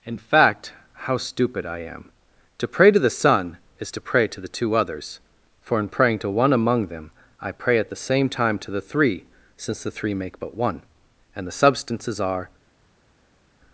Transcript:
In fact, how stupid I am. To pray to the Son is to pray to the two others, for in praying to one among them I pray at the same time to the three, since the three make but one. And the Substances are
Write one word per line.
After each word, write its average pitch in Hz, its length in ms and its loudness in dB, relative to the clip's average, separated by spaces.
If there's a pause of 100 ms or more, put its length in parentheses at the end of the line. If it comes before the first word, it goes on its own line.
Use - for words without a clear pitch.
In 117 120 -6
fact, 127 560 4 (320)
how 131 120 0
stupid 117 460 -2
I 85 180 -8
am. 78 300 -14 (460)
To 120 100 -2
pray 196 220 2
to 202 80 2
the 131 140 2
Son 95 480 0 (180)
is - 140 -10
to - 100 -8
pray 117 280 2
to - 120 -12
the 92 60 -10
two 107 260 -2
others, 87 460 -2 (420)
for 117 180 0
in 104 100 -2
praying 117 300 4
to 104 100 -2
one 120 240 2
among 117 340 2
them 80 240 -12 (280)
I 101 120 -8
pray 120 260 0
at 107 140 0
the - 40 -8
same 135 320 0
time 113 320 0
to - 120 -10
the 98 100 -2
three, 131 460 0 (300)
since - 260 -6
the 104 80 -4
three 104 240 -4
make 92 240 -6
but 76 160 -10
one. 98 260 -2 (540)
And 95 100 -8
the 90 140 -10
Substances 120 600 2
are 92 300 -2 (1200)